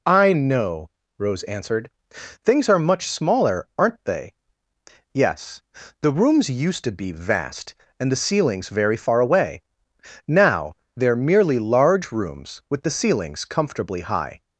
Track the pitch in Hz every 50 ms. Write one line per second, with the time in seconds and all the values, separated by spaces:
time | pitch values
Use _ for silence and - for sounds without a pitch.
0 | _ 170 180 196 202 196 185 151 139 135 135 127 107 92 82 80 78 - _ _
1 | _ _ _ - 101 104 98 90 - - 101 101 - - 113 113 - - _ _
2 | _ _ - - - - - _ _ - 247 302 262 - 202 175 156 165 190 185
3 | - - - - 156 165 226 262 202 113 92 87 - _ _ - 180 226 226 _
4 | _ 110 90 76 65 - _ _ _ _ _ _ _ _ _ _ _ - _ _
5 | _ _ _ 131 131 95 76 - - - - - _ _ _ - - - _ _
6 | - 151 139 156 226 294 311 302 233 - 127 120 147 185 180 - - 123 98 87
7 | 98 92 82 80 85 95 110 92 73 64 - - - - - _ _ _ _ _
8 | 127 131 131 - - - 202 208 185 131 98 95 92 - 101 104 104 104 113 113
9 | - - 117 120 123 123 165 190 143 82 - - _ _ _ _ _ _ _ _
10 | _ - - - _ - 151 190 202 165 107 82 73 78 - _ _ _ _ 117
11 | 123 123 117 120 127 151 185 214 202 160 135 120 107 107 120 127 139 165 190 196
12 | 175 - 117 110 98 80 71 71 67 - - - _ _ 139 139 - 160 - -
13 | - 226 165 107 85 76 76 - - _ - 165 151 143 - - 101 - 95 90
14 | 87 - 107 87 76 65 - _ _ _ _